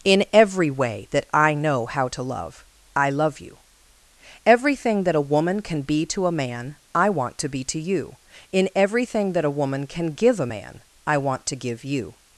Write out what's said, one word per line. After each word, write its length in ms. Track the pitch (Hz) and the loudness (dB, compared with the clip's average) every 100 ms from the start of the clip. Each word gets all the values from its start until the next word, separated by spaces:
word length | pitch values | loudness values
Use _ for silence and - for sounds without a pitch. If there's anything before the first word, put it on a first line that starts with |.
In 220 | 196 190 208 | 4 4 6
every 380 | 208 214 190 160 | 6 6 4 0
way 360 | 135 123 104 - | 0 -2 -2 -2
that 160 | 143 - | -2 0
I 220 | 151 156 | 2 4
know 320 | 147 151 135 | 2 0 0
how 220 | 117 143 127 | -2 -2 -4
to 160 | - | -4
love, 420 | 131 113 85 - - _ _ | -8 -8 -10 -14 -20 _ _
I 160 | 143 139 | 0 0
love 280 | 139 156 147 | 2 -2 -2
you. 200 | - - _ _ _ _ _ _ - - - | -18 -20 _ _ _ _ _ _ -20 -2 4
Everything 560 | 233 277 269 240 208 | 4 4 0 0 0
that 120 | 180 | 2
a 60 | 156 | 0
woman 400 | 143 147 170 208 | 2 2 2 -2
can 220 | - 156 | -4 -6
be 240 | 139 151 160 | -2 -2 -2
to 180 | 208 | -2
a 60 | 180 | -2
man, 460 | 165 127 120 123 147 _ | -2 -4 -6 -12 -16 _
I 160 | 170 196 | 0 2
want 260 | 170 120 - | 0 -4 -6
to 120 | 180 | -8
be 140 | 139 | -6
to 140 | - 160 | -6 -8
you, 380 | 160 185 113 - _ - - | -4 -4 -4 -14 _ -20 -4
in 180 | 190 190 | 0 0
everything 580 | 196 196 233 247 220 202 | 2 2 0 -2 -2 0
that 120 | 175 | 0
a 60 | 151 | 0
woman 340 | 143 139 135 | 0 -2 -2
can 280 | 143 170 170 | -6 -6 -6
give 260 | 143 226 220 | 2 2 2
a 80 | |
man, 380 | 123 107 64 - _ _ | -4 -6 -12 -20 _ _
I 120 | - 147 | -2 0
want 280 | 139 131 - | 0 -4 -6
to 100 | 131 | -8
give 260 | 123 117 | -8 -8
you." 320 | 135 139 85 - _ | -6 -6 -6 -14 _